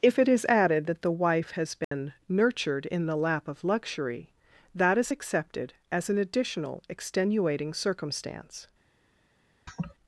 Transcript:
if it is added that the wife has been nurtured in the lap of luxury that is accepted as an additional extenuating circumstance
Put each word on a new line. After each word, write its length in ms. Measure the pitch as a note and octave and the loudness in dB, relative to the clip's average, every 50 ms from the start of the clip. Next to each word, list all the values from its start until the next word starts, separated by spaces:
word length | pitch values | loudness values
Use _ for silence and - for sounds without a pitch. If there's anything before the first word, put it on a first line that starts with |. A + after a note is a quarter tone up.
if 160 | - B3 A#3+ | 6 6 6
it 100 | - C4 | 6 6
is 180 | C4 B3+ A3+ - | 6 6 4 4
added 420 | - A#3+ G#3+ F#3+ F3 D#3+ D3+ D3+ | 4 4 6 6 6 4 2 2
that 160 | E3+ E3+ - - | -2 -4 -2 0
the 80 | F3 | -2
wife 400 | E3+ E3+ F3+ E3+ E3 E3 E3 - | 0 2 2 2 2 2 0 -4
has 240 | - F3 D#3+ - - | -4 -6 -6 -6 -4
been 380 | _ E3 _ C#3+ C#3 C#3 C#3+ - _ _ | _ -6 _ -4 -6 -6 -8 -12 _ _
nurtured 600 | - F#3 G3 A3 B3 A#3+ - - D#3 C#3 C#3 C3+ | -2 2 2 2 2 0 -2 -4 -2 -2 -4 -4
in 180 | - - F3 E3 | -4 -4 -2 -2
the 100 | D#3+ D#3 | -2 -2
lap 320 | D3+ D#3 E3 D#3+ D3+ _ | 0 0 0 -2 -2 _
of 160 | - C#3+ - - | -8 -10 -4 -2
luxury 720 | F3 G#3 A3+ - - - - C#3+ B2 A#2+ C3+ E3 _ _ _ _ _ _ - _ _ _ | 0 0 0 -2 -8 -6 -6 -4 -4 -6 -8 -12 _ _ _ _ _ _ -20 _ _ _
that 240 | F3+ F#3 F3+ G3 | 2 4 4 4
is 160 | A3+ B3 - | 2 2 0
accepted 600 | C#4+ - - - - E3 D#3 _ - - B2+ B2+ - _ _ _ | -4 -6 -4 -2 -2 -2 -2 _ -8 -8 -8 -8 -10 _ _ _
as 180 | - - - - | -4 -4 -2 0
an 80 | G3+ | 0
additional 680 | G3+ G3+ F#3 - B3+ B3+ - - F3 D3+ C3 C3 - _ - | 0 0 0 0 -2 -2 -2 -4 -6 -6 -6 -8 -10 _ -14
extenuating 840 | F3 - - - - G3 F#3 G3+ G#3+ A3 F#3 D#3+ D3 C#3 D3 D3+ | -14 -12 -12 -4 -2 0 0 2 2 2 2 2 0 -2 -4 -6
circumstance 960 | D#3+ - - G3+ F#3 - E3 D3 C#3 - - - - - - - - - - _ _ _ _ _ _ _ _ _ _ _ _ _ _ _ _ _ _ _ _ - - - F3 - - _ _ | -6 -2 -2 -2 -2 -2 -6 -6 -6 -8 -8 -10 -10 -12 -14 -16 -18 -20 -20 _ _ _ _ _ _ _ _ _ _ _ _ _ _ _ _ _ _ _ _ -18 -10 -10 -10 -10 -10 _ _